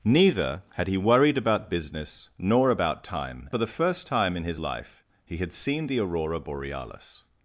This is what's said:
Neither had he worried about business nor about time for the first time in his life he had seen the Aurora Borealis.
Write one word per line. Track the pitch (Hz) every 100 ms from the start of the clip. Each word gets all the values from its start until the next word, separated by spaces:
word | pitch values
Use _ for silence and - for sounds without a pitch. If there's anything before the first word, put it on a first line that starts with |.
Neither | 107 147 190 113 67 78 -
had | - 90
he | 95
worried | 101 123 147 139
about | 113 107 107
business | 87 78 78 78 - - -
nor | 92 120 131
about | 113 85 64
time | - 80 65 64 64
for | 117
the | 110
first | - 170 175 -
time | 123 95 87
in |
his | 85 80
life | 76 60 - - _ _
he | _ 85
had | 87
seen | - - 147 151
the | 127
Aurora | 95 85 78 80
Borealis. | 76 71 69 69 58 - - - _ _